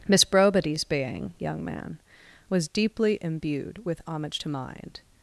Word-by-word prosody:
"Miss 195 Hz, -2 st, +9 dB
Brobity's 190 Hz, -6 st, +4 dB
Being, 135 Hz, -7 st, -4 dB
young 75 Hz, +1 st, -5 dB
man, 80 Hz, -1 st, -9 dB, 0.5 s
was 180 Hz, -5 st, +1 dB
deeply 215 Hz, +1 st, +1 dB
imbued 160 Hz, +3 st, -5 dB
with 165 Hz, -3 st, -4 dB
homage 155 Hz, -2 st, -5 dB
to 155 Hz, -, -7 dB
Mind. 135 Hz, -3 st, -9 dB
160 Hz, 140 wpm, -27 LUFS, 140-195 Hz, 0.5 s, Miss